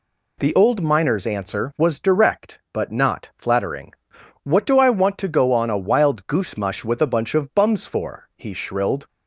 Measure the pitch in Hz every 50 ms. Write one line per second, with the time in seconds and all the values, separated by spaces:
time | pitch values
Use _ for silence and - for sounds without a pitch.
0 | _ _ _ _ _ _ _ _ - 151 - 180 202 240 240 208 165 151 151 156
1 | 165 139 113 101 - 117 104 101 95 - - 104 113 143 - - 156 170 147 -
2 | - 196 185 185 220 - - _ - - - _ _ _ - 110 104 - 107 120
3 | 139 123 90 - - - _ _ - 120 120 120 101 87 73 69 69 71 _ _
4 | _ _ _ - - - _ _ _ 139 147 202 - - 269 262 262 254 233 190
5 | 185 202 190 - - 180 143 151 127 127 127 117 117 117 107 101 92 95 117 143
6 | 151 143 127 104 _ - 143 185 185 - - 107 104 95 95 - - 113 117 -
7 | 151 127 120 113 117 - - 156 143 - _ 202 202 226 220 185 - - - 104
8 | 85 69 55 - - _ _ _ - 110 92 - - - 92 98 98 101 127 143
9 | - _ _ _ _